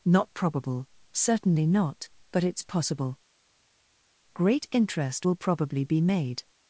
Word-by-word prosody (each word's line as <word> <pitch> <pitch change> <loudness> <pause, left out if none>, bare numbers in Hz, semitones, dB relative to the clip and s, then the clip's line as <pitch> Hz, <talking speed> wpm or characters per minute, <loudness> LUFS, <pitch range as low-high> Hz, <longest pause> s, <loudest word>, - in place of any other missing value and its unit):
Not 185 +3 +4
probable; 135 -7 -3 0.3
certainly 190 -9 +3
not; 175 -5 +1 0.2
but 180 - +1
it's 180 0 -1
possible. 145 -7 -3 1.2
Great 215 +12 +2
interest 180 - 0
will 180 -1 +2
probably 155 -7 -1
be 160 +3 +1
made. 165 -8 0
170 Hz, 115 wpm, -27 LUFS, 140-185 Hz, 1.2 s, Not